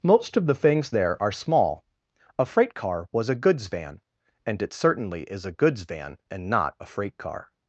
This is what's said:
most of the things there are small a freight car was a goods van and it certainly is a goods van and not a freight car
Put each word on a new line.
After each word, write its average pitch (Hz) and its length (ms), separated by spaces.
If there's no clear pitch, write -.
most 214 320
of 185 120
the 139 80
things 151 340
there 92 320
are 104 100
small 104 540
a 127 80
freight - 280
car 87 380
was 113 160
a 127 80
goods 127 300
van 80 340
and 104 160
it 98 100
certainly 95 520
is 95 200
a 95 80
goods 143 300
van 73 340
and 92 180
not 98 320
a - 60
freight - 320
car - 320